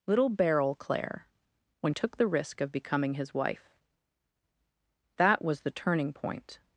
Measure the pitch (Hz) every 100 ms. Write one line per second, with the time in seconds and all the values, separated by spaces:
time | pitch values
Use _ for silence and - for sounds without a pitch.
0 | - 214 262 202 175 151 139 139 - -
1 | - - _ _ _ _ _ _ 156 -
2 | 233 - 226 160 139 - 143 139 - 143
3 | 139 139 139 135 127 - _ _ _ _
4 | _ _ _ _ _ _ _ _ _ _
5 | _ - 185 - 165 147 139 - - 165
6 | 143 - - - - - _